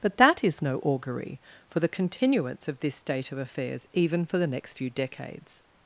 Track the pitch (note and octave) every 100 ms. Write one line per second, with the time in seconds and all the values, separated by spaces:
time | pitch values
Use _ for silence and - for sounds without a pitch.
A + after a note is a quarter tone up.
0 | G3+ - C4 F4 G3+ - C#3+ C3 - C3+
1 | C3 A#2+ - C#3 - - _ E3+ E3 -
2 | F3+ - C4 C4 B2+ C3+ - C#3 D3+ -
3 | - C3 C3 C3+ B2+ - B2 B2+ - F3+
4 | E3+ E3+ E3+ F3+ E3+ B2+ - - B2+ A#2+
5 | C3 - B2+ - - - _ _